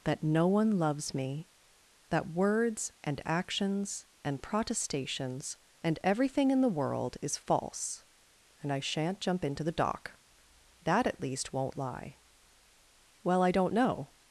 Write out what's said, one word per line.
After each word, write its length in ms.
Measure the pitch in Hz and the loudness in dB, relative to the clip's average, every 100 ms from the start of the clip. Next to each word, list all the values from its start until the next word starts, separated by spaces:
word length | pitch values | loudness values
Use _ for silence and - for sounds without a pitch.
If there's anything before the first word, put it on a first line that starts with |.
That 200 | - 147 | -2 0
no 240 | 156 160 175 | 2 4 6
one 300 | 202 220 202 | 4 4 4
loves 360 | 156 147 - | 2 0 -4
me, 340 | 139 131 147 - _ _ _ _ _ _ | -4 -4 -6 -10 _ _ _ _ _ _
that 200 | 160 - | -2 0
words 640 | 165 196 214 233 220 - - | 0 2 4 2 -2 -8 -6
and 180 | 151 139 | -6 -4
actions 800 | - 165 - - 196 196 202 - - _ | -2 -2 -2 -2 0 -2 -4 -8 -12 _
and 180 | 147 139 | -6 -6
protestations 1160 | - 214 226 226 - 143 131 - 131 127 - - _ _ | -2 -2 0 -4 -2 -4 -4 -4 -4 -4 -8 -12 _ _
and 160 | 165 156 | -2 0
everything 480 | 185 202 269 - 269 | 0 2 0 2 4
in 100 | 269 | 4
the 80 | 262 | 2
world 480 | 151 127 120 123 - | 2 0 0 -4 -4
is 160 | 147 - | -6 -6
false 640 | - 160 - - - - - _ _ _ _ _ | 0 0 0 -8 -8 -8 -14 _ _ _ _ _
and 100 | 143 | -4
I 80 | 139 | -2
shan't 400 | - 165 160 196 | -2 -2 -2 -2
jump 240 | - 180 | -2 0
into 200 | 143 143 | 0 -2
the 80 | 156 | -4
dock. 420 | 165 131 - - - _ _ _ - - _ | 0 0 -2 -12 -18 _ _ _ -20 -20 _
That 240 | 160 196 254 | 0 2 2
at 120 | - | -2
least 340 | 135 131 - | -6 -6 -4
won't 240 | 135 131 139 | -4 -4 -4
lie." 400 | 131 - - - _ _ _ _ _ _ _ _ - _ | -6 -8 -12 -16 _ _ _ _ _ _ _ _ -20 _
Well 180 | 185 180 | 0 4
I 100 | 180 | 4
don't 220 | 190 185 | 4 2
know. 380 | 214 254 - 165 - _ | 4 2 0 -8 -16 _